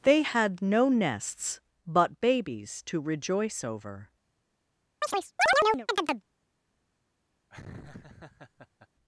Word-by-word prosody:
They 285 +3 +6
had 215 -9 0
no 220 +7 +4
nests 190 - -1 0.3
but 170 -2 +2
babies 185 - -1
to 170 - -4
rejoice 170 +7 -3
over. 105 -3 -11
175 Hz, 60 wpm, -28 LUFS, -, 0.3 s, They